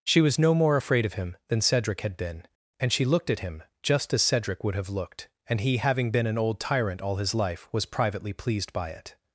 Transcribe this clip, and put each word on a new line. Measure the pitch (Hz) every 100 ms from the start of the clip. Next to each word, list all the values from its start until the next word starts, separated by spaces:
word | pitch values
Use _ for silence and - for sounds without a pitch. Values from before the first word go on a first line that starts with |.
She | - 165
was | 151 135
no | 160
more | 165 160 143
afraid | - 127
of | 107
him | - 90 87 _
than | 113
Cedric | - 127 110 98
had | 104 90
been, | 87 82 - _ _ _
and | 127
she | -
looked | 131 165 -
at | 113
him | 90 80 - _
just | - 143 -
as | 117
Cedric | - 127 107 92
would | 107
have | 98 92
looked, | 98 87 - - _ -
and | 113
he, | 120 123
having | 139 131 120
been | 117 113
an | 113
old | 113 104
tyrant | - 135 107 90
all | 98 98
his | 101
life, | 113 98 85 -
was | 113
privately | - - 110 98 104
pleased | - - 104 -
by | 98 82
it. | 82 - - _